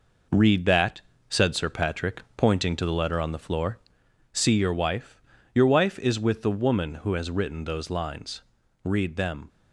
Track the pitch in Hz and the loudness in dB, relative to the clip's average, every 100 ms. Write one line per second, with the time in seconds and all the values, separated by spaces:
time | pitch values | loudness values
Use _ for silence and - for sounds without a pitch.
0 | _ _ _ 98 107 98 90 90 95 - | _ _ _ 4 6 4 4 4 2 -4
1 | _ _ _ - 92 - 85 - 80 - | _ _ _ 2 2 2 -6 -2 -4 -2
2 | 92 - - - 117 95 90 82 85 82 | -6 -8 -20 0 2 2 0 -2 -2 0
3 | 82 85 80 80 - 82 85 113 _ _ | -2 -2 -4 -6 -4 -2 -2 -6 _ _
4 | _ _ _ - - 107 95 87 82 101 | _ _ _ -2 2 2 0 0 -2 -4
5 | - _ _ _ _ 123 131 143 190 - | -10 _ _ _ _ 2 4 4 2 -2
6 | 123 110 113 110 110 101 123 113 80 78 | -2 0 -2 0 -2 0 0 0 -2 -6
7 | 104 87 85 90 85 80 80 80 80 87 | -4 -4 -2 -4 -4 -6 -6 -6 -4 -6
8 | 80 73 - - _ _ _ _ 92 104 | -6 -8 -14 -16 _ _ _ _ -4 -2
9 | 92 85 92 73 - _ _ | -2 -4 -4 -6 -14 _ _